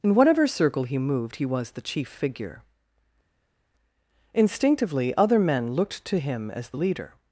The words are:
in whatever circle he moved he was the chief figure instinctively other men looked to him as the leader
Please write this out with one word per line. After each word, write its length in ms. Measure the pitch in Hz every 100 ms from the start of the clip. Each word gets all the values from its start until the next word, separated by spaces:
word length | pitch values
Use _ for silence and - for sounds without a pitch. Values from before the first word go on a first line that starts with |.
in 120 | 202
whatever 320 | 202 277 320 294
circle 380 | - 156 135
he 120 | 127 135
moved 380 | 135 135 117
he 100 | -
was 260 | 135 127 117
the 100 | -
chief 280 | - 156 131
figure 540 | - 143 120 98 - _ _ _ _ _ _ _ _ _ _ _ _ _ _ _ _ _
instinctively 840 | 226 214 - 269 294 196 139 123 -
other 240 | 214 226
men 320 | 180 135 117
looked 320 | 131 202 -
to 160 | - 185
him 300 | 139 120 107
as 200 | - 117
the 100 |
leader 400 | 135 185 180 76 _ _